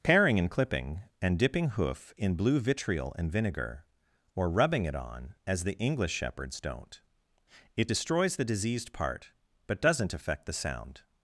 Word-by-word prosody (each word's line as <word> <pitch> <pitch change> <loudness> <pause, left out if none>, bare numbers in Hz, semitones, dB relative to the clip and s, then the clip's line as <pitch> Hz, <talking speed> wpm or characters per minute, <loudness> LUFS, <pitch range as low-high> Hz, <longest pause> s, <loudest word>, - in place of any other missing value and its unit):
"Paring 160 - +8
and 90 0 +1
clipping, 80 - -1 0.2
and 90 -1 +2
dipping 155 - +3
hoof 65 - -3
in 95 -2 +1
blue 125 - +3
vitriol 105 - -1
and 85 -2 -2
vinegar, 110 +1 -2 0.5
or 90 -2 +1
rubbing 115 - +4
it 75 -3 -4
on, 60 -1 -10
as 95 -2 -1
the 100 - -2
English 115 - 0
shepherds 65 -2 -5
don't. - - -9 0.7
It 115 - +1
destroys 175 +2 +2
the 135 - 0
diseased 115 +1 -2
part, 70 -6 -5 0.4
but - - -3
doesn't - - +4
affect - - -5
the - - -6
sound." 65 +2 -5
95 Hz, 160 wpm, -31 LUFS, -, 0.7 s, Paring